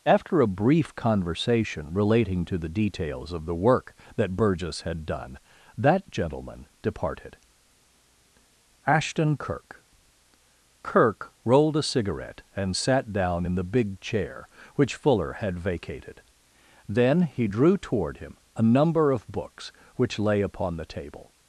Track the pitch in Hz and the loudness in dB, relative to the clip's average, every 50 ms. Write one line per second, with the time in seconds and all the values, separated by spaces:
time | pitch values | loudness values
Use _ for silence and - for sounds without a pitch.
0 | _ 147 185 208 - - 202 156 127 107 92 92 101 123 156 170 139 - - - | _ 4 4 4 4 0 2 2 2 2 2 0 2 4 4 4 2 -2 -6 -4
1 | - 117 110 101 87 85 82 - - 120 120 117 107 - - - 76 71 85 101 | 0 0 2 2 0 -2 -4 -4 0 2 2 2 2 -2 -4 -10 -10 -4 0 0
2 | 104 104 110 120 113 92 92 90 85 - 98 87 82 80 80 107 107 101 - - | 2 4 4 4 2 2 0 -2 -2 -2 -4 -4 -4 -4 -2 -2 -2 -2 -2 -4
3 | 87 76 67 64 64 78 87 82 78 80 85 82 92 120 127 104 - - _ - | -6 -6 -6 -8 -10 -8 -10 -8 -6 -6 -4 2 4 4 2 2 0 -8 _ -20
4 | - - - - 107 90 92 92 113 104 92 82 90 80 76 - - 85 85 82 | -20 -10 -4 -4 -2 -2 0 0 0 0 0 0 -4 -8 -8 -8 -8 -8 -8 -6
5 | 78 78 87 69 62 62 64 - _ _ _ _ _ - _ - 107 139 175 196 | -6 -8 -8 -8 -8 -14 -16 -20 _ _ _ _ _ -16 _ 0 2 2 2 2
6 | - - - - 87 80 71 65 65 62 57 60 62 _ _ _ - 110 - - | -2 -8 -6 -6 -6 -6 -6 -10 -12 -14 -16 -18 -20 _ _ _ -6 -6 -4 -4
7 | - 76 65 - - - - _ _ _ _ _ _ _ _ _ _ _ _ _ | -6 -6 -6 -8 -14 -20 -20 _ _ _ _ _ _ _ _ _ _ _ _ _
8 | _ _ _ _ _ _ _ _ _ _ _ _ _ _ _ _ _ - 147 160 | _ _ _ _ _ _ _ _ _ _ _ _ _ _ _ _ _ 0 0 2
9 | - - - - 160 151 151 - - - - - _ _ - _ _ _ _ _ | 0 -2 -2 0 0 0 0 -2 -4 -8 -8 -8 _ _ -20 _ _ _ _ _
10 | _ _ _ _ _ _ _ _ _ _ _ _ _ _ _ _ - - - 202 | _ _ _ _ _ _ _ _ _ _ _ _ _ _ _ _ -14 2 4 4
11 | 147 113 98 _ - - _ _ _ 110 123 143 151 160 147 156 143 - - 135 | 4 4 2 _ -14 -16 _ _ _ 4 4 4 4 4 0 -2 -4 0 -2 -2
12 | 104 98 80 65 60 58 - - - _ _ 98 98 95 92 - - 135 131 135 | -2 -2 -4 -6 -8 -12 -14 -18 -20 _ _ -4 -4 -2 -2 -2 0 0 0 0
13 | 127 110 98 104 92 90 87 85 87 87 90 92 90 90 98 127 117 101 98 - | 0 -2 -2 -2 0 0 0 -2 -2 -2 -2 -2 -4 0 0 0 0 0 -4 -10
14 | - - - 104 85 - 131 - - _ _ - - - _ - 143 - - - | -10 -6 -4 -4 -4 -6 -10 -16 -18 _ _ -20 -20 -8 _ 0 0 0 0 -2
15 | - 147 127 98 80 67 - - 113 98 90 87 85 98 87 80 - - 80 - | 2 2 2 2 0 -4 -6 -6 -4 -4 -4 -4 -4 -4 -4 -4 -8 -12 -12 -12
16 | - - - - _ _ _ _ _ _ _ _ _ _ _ _ _ - 101 123 | -14 -18 -20 -20 _ _ _ _ _ _ _ _ _ _ _ _ _ -2 2 4
17 | 120 127 147 175 180 143 - - 120 101 95 110 135 170 202 185 - - 131 107 | 4 4 6 4 2 2 0 -2 -2 0 2 4 4 4 4 2 -2 -4 -2 -2
18 | 85 71 71 - 76 73 - _ _ _ _ - 113 113 117 135 151 170 156 165 | -2 -4 -6 -10 -16 -18 -18 _ _ _ _ 2 4 6 6 6 4 4 4 4
19 | 156 143 135 113 - - 104 95 - - _ - - - _ _ - - _ - | 4 4 2 0 -4 -6 -8 -8 -8 -8 _ -18 -18 -18 _ _ -20 -14 _ -2
20 | 123 - - - 104 104 104 101 98 92 - - 98 90 85 80 80 - - 87 | -2 -2 0 -2 0 2 2 2 2 0 -2 -4 -4 -4 -4 -6 -8 -10 -10 -12
21 | 71 73 - - - _ _ _ _ | -12 -12 -16 -18 -20 _ _ _ _